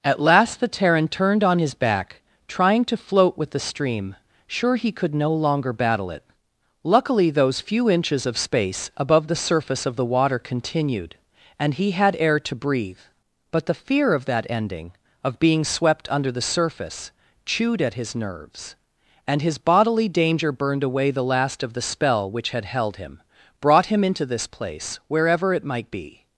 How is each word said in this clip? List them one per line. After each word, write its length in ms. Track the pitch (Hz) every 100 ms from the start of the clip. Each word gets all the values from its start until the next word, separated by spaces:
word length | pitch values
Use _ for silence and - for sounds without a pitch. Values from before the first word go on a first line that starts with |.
At 160 | 147 139
last 400 | 151 180 233 -
the 80 | 247
Terran 400 | - 185 165 156
turned 360 | - 190 208
on 160 | 202 175
his 160 | 151
back, 460 | - 120 98 90 - _ _ -
trying 380 | - 185 226
to 120 | 240 226
float 400 | - 196 185 -
with 140 | 151
the 80 | 139
stream, 560 | - - 139 110 95 95 _ _ _
sure 280 | - 240
he 160 | 247 233
could 220 | - 175
no 180 | 147 151
longer 420 | 160 151 143 131
battle 360 | 113 117 110 92
it. 160 | 78 _ _ _ _ _ _
Luckily 460 | 151 220 262 233 170
those 320 | 147 131 131
few 260 | - 220 240
inches 380 | 175 165 139
of 120 | 127 113
space 520 | - 127 95 - - -
above 300 | 135 160 156
the 80 |
surface 500 | 165 - 165 - 135
of 120 | 139 120
the 120 | 120
water 300 | 127 135 123
continued, 760 | - 123 - 165 147 113 82 - _ _ _ -
and 160 | 147
he 160 | 143 202
had 260 | 175 196 -
air 220 | 160 151
to 160 | -
breathe. 440 | 120 143 135 98 92 - _ _ _ _
But 140 | 165
the 80 | -
fear 400 | 165 - 277 277
of 100 | 151
that 260 | 131 120 -
ending, 440 | 117 107 87 85 _ _ _
of 180 | 135 117
being 260 | 165 160
swept 440 | 151 - 165 156 -
under 220 | 143 135
the 100 | 123
surface, 720 | - - 165 - 80 - - _ _ _
chewed 360 | - - 233 233
at 140 | 120
his 200 | 127 113
nerves. 600 | 120 107 85 76 - - - _ _ _ _ -
And 140 | 147
his 160 | 160 147
bodily 500 | - 180 220 226 220
danger 460 | 170 160 165 160
burned 300 | 127 139 139
away 280 | 135 135 139
the 140 | 135
last 360 | 127 131 131 -
of 120 | 131
the 80 | 120
spell 500 | - - 147 113 98
which 200 | 117 -
had 140 | 120
held 300 | 104 127 107
him, 260 | 101 78 73 _ _ _ _
brought 280 | 143 151 185
him 180 | 208
into 200 | 190 185
this 220 | 135 117 -
place, 540 | - 101 76 - - _
wherever 440 | 156 165 170 190
it 120 | 180
might 260 | 143 120 110
be. 320 | 101 76 - _